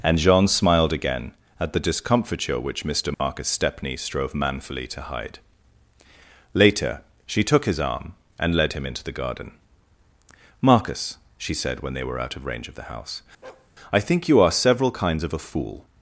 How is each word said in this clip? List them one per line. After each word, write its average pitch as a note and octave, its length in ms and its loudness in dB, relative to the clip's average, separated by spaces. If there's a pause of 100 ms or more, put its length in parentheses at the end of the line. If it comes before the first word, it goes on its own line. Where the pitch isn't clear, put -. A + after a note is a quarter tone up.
And E2 140 4
Jean F#2 300 6
smiled E2+ 460 4
again C2 380 -4 (280)
at D#2+ 140 -4
the F2+ 60 0
discomfiture E2+ 800 -2
which C2 260 -6
Mister D2 260 -4
Marcus C2+ 360 -4
Stepney C#2 500 -4
strove C2+ 360 -6
manfully C2+ 540 -6
to - 140 -12
hide. B1 380 -10 (1120)
Later F#2+ 480 4 (240)
she - 180 0
took - 220 2
his F2 140 -2
arm C2 340 -4 (260)
and E2+ 160 0
led D#2 180 2
him C#2 120 -8
into C2 180 -10
the - 80 -8
garden. B1 400 -8 (1080)
"Marcus," A#2 560 2 (200)
she - 160 -6
said B1+ 280 -4
when C2+ 120 -6
they C2 100 -6
were B1+ 160 -6
out B1 160 -6
of C2+ 100 -14
range A#1+ 220 -8
of - 80 -18
the - 140 -14
house, - 320 -12 (680)
"I G#2 100 4
think F3 280 0
you C#3 120 8
are E2+ 100 8
several B2+ 400 2
kinds E2 320 -2
of D#2+ 100 -4
a E2 60 -4
fool." D2 460 -6 (160)